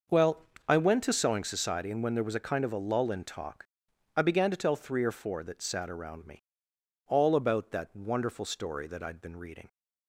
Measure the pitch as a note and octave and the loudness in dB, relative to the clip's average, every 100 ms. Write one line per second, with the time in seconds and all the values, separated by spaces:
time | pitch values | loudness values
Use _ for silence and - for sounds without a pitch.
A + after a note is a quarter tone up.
0 | _ E3+ D#3+ D#3 _ - - D#3 E3+ A#3+ | _ 6 6 2 _ -6 4 6 6 4
1 | B3 A3+ C3 G#2+ F#2 G2 - F2 F#2 A2 | 2 2 2 2 -2 -4 -2 -2 -2 -2
2 | A#2 A#2 A2 A2 - C#3 C3 G#2+ G2 A2 | 0 0 0 -4 -2 -2 0 -2 0 0
3 | B2+ F#2+ F2 - D2+ - - _ _ _ | 0 -2 -6 -10 -10 -12 -20 _ _ _
4 | _ - D#3 F3+ F#3+ F#3 E3 C#3+ - C3 | _ 0 2 2 0 2 0 0 -2 0
5 | A#2+ - G#2+ F2 E2+ F2 - F#2+ F2 E2+ | 0 -2 -6 -6 -8 -10 -6 -4 -6 -8
6 | D#2+ D#2+ E2 D2+ _ _ _ _ _ _ | -10 -12 -16 -20 _ _ _ _ _ _
7 | _ C#3 D3+ D#3+ A#2+ A2 - F#2 D#2+ G2+ | _ 4 4 4 2 0 -2 -8 -8 -10
8 | G2+ A#2+ A#2+ - - - F#2 D2 D2+ F2 | -4 -2 -2 -4 -8 -6 -6 -6 -8 -8
9 | E2 E2 E2 E2+ F2 D#2+ E2+ _ _ _ | -10 -10 -14 -12 -12 -14 -20 _ _ _